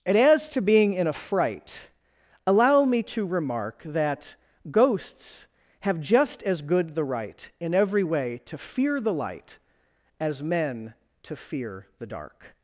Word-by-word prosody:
"And 190 +3 +3
as 305 +5 +6
to 275 -4 -2
being 210 0 +5
in 180 -2 0
a 155 - -1
fright, - - -4 0.6
Allow 250 +9 +6
me 240 -3 +2
to 220 -1 -5
remark 130 - -4
That 150 -2 -3 0.3
Ghosts 225 - 0 0.3
have 195 -5 -1
just 240 - +2
as 185 -6 -1
good 165 +1 -1
the 160 - 0
right 120 -7 -7
In 170 0 -5
every 200 +1 +3
way, 140 -8 -3
to 155 - -11
fear 280 - -2
the 220 -4 -1
light, 145 -6 -8 0.6
As 150 -3 -4
Men 145 -9 -3 0.3
to - - -10
fear 100 -6 -9
the - - -11
dark." - - -15
175 Hz, 150 wpm, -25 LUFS, 145-220 Hz, 0.6 s, as